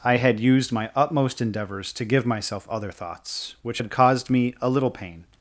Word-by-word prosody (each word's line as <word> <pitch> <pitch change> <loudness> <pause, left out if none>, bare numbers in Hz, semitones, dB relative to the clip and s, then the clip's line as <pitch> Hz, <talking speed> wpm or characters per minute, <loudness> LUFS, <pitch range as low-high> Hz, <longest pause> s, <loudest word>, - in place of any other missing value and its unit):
I 125 0 +5
had 120 -3 +3
used 130 +2 +4
my 110 -1 -2
utmost 140 -3 +1
endeavors 105 -4 -5
to 120 - -6
give 130 +2 +2
myself 105 -4 -3
other 105 -3 -6
thoughts, - - -9
which 120 +1 -5
had 120 -4 -4
caused 130 +1 +4
me 125 -1 +2
a 125 - +1
little 130 -1 +1
pain. 85 -4 -14
120 Hz, 200 wpm, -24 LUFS, 105-130 Hz, -, I